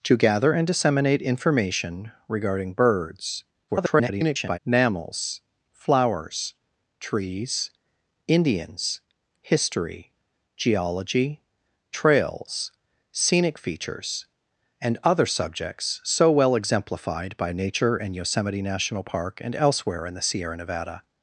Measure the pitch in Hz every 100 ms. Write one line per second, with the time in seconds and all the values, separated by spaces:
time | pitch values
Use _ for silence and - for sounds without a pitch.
0 | - 120 110 104 143 165 165 175 151 139
1 | 139 139 135 123 170 139 95 - 87 87
2 | 110 _ - 110 104 95 92 90 123 98
3 | 82 92 - - _ _ _ 107 180 151
4 | 123 101 160 139 - 90 - 123 127 92
5 | - - - - _ _ _ _ - 135
6 | 123 90 82 - - _ _ _ _ _
7 | - 110 95 92 123 - - _ _ _
8 | _ _ - 165 160 92 80 101 - -
9 | _ _ _ _ - 156 - 104 85 85
10 | - _ _ _ _ - 123 101 87 90
11 | 95 127 135 147 _ _ _ _ _ -
12 | 156 139 85 50 - - - _ _ _
13 | _ - - 175 170 - - 80 - -
14 | - - - _ _ _ _ _ 123 117
15 | - 175 135 - 85 - 85 - - -
16 | - - 165 147 131 120 101 110 - 85
17 | - 82 92 - 87 90 95 - 120 117
18 | 104 90 87 - 101 101 98 95 - 107
19 | 92 90 87 - 120 - 147 135 - 87
20 | 85 90 - 104 85 85 87 87 85 87
21 | _ _